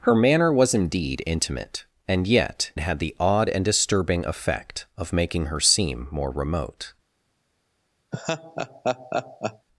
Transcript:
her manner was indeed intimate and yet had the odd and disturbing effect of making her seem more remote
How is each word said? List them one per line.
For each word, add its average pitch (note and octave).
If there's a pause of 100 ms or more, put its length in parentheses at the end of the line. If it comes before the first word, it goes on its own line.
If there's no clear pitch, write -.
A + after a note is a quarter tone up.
her A#2+
manner D3+
was C3
indeed E2+
intimate D#2 (220)
and F#2
yet -
had D#2+
the D#2
odd G2+
and F#2+
disturbing F#2+
effect - (120)
of -
making E2+
her D2+
seem C2+
more C#2
remote C#2+ (2750)